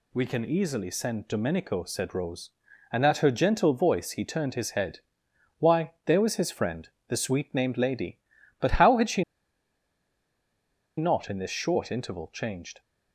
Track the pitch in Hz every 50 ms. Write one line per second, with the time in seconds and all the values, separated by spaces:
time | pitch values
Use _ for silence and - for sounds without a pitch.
0 | _ _ _ 127 127 120 - 120 113 - 147 190 202 160 135 113 92 92 - -
1 | - 127 113 107 101 - 117 107 110 131 170 92 - - 104 90 85 - - -
2 | 95 90 - 95 90 85 90 - - - _ _ _ _ - - - _ - 120
3 | 131 147 151 - - 143 123 110 160 202 220 - - 160 131 123 175 170 113 87
4 | - - - - 101 - - 160 151 131 - 127 107 - - 101 98 82 - -
5 | _ _ _ _ _ _ _ _ _ _ _ _ 156 165 165 165 160 143 _ _
6 | _ - 156 190 220 220 - - 175 - - - 113 87 82 82 80 - _ _
7 | _ _ 123 - - - 131 139 147 _ - 135 127 127 120 123 123 131 135 117
8 | 92 87 - _ _ _ _ _ - _ _ _ - 131 - - 175 214 262 226
9 | 233 220 - 196 170 _ _ _ _ _ _ _ _ _ _ _ _ _ _ _
10 | _ _ _ _ _ _ _ _ _ _ _ _ _ _ _ _ _ _ _ 160
11 | 156 175 151 - - - 101 95 95 - - - - 165 175 107 - - 113 -
12 | 127 - 95 87 80 - _ - 127 113 98 90 87 - - - _ _ _ _
13 | _ _